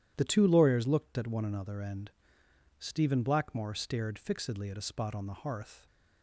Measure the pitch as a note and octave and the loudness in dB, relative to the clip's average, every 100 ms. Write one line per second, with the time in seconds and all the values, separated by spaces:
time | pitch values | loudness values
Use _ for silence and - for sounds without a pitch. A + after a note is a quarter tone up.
0 | _ - C#3+ G#3+ G3+ E3+ D3 A#2+ A#2 D3 | _ -4 0 4 8 8 8 6 2 0
1 | _ - A#2 A2+ A2 G2+ G2 G2+ G2+ G2 | _ -8 -4 -4 -2 -4 -6 -8 -6 -8
2 | G2+ _ _ _ _ _ _ _ - - | -10 _ _ _ _ _ _ _ -8 -2
3 | D3+ C3+ A#2 D3+ - A#2 G#2+ G#2 - A#2+ | 2 2 2 0 0 -6 -6 -8 -4 -4
4 | A2 G#2+ - G3+ - G2+ G2+ G2 - - | -4 -6 -6 -6 -4 -6 -6 -8 -8 -6
5 | A2 G#2 G2 G2 D3 A2 G#2 - _ _ | -6 -6 -8 -8 -8 -8 -10 -20 _ _
6 | _ _ | _ _